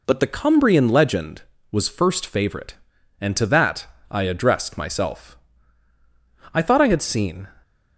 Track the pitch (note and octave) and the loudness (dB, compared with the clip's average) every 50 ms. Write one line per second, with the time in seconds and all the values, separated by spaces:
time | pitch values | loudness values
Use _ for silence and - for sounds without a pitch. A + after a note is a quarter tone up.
0 | _ - C3 - C#3 - - - - D4+ D#4+ D4+ C#4 A#3 F#3+ D3+ B2+ A2+ A2 C#3+ | _ -2 0 0 0 -4 -4 -4 0 2 4 4 4 4 4 4 4 4 4 2
1 | D#3 C3 - F2+ D#2 D#2 C#2+ - - _ _ _ _ _ - G#2 - - - - | 2 2 0 -4 -6 -8 -14 -18 -20 _ _ _ _ _ -4 -2 -2 -2 -2 0
2 | F3 F#3 - - - - - G#2+ G2+ G2 - - - - - _ _ _ _ _ | 0 0 0 -2 -10 -4 -2 -2 -2 -2 -4 -8 -14 -16 -20 _ _ _ _ _
3 | _ _ _ _ G2+ G2+ G2 - A#2+ G2 C3 D#3+ D3+ F#2 D2+ - - - - - | _ _ _ _ -6 -4 -2 -2 0 2 2 2 2 0 -2 -8 -14 -18 -20 -20
4 | - - - G#2 F#2+ F#2 F2+ F2 - B2+ G2+ - - - - - D2+ D#2+ - - | -16 -8 -6 -4 -2 -2 -4 0 2 0 0 0 -4 -12 -10 -10 -10 -8 -4 -4
5 | F#2+ D#2 - - - - - - _ _ _ _ _ _ _ _ _ _ _ _ | -4 -4 -6 -12 -18 -20 -20 -20 _ _ _ _ _ _ _ _ _ _ _ _
6 | _ _ _ _ _ _ _ _ - - - E3 E3 - B3 D4 D4+ B3 F#3 D3 | _ _ _ _ _ _ _ _ -20 -6 -4 -2 2 2 4 4 4 4 2 0
7 | - - - A2+ G#2 F2 D#2+ F2+ G2 - - - _ _ _ _ _ _ _ | -2 -4 -4 -2 -4 -4 -6 -10 -16 -18 -20 -20 _ _ _ _ _ _ _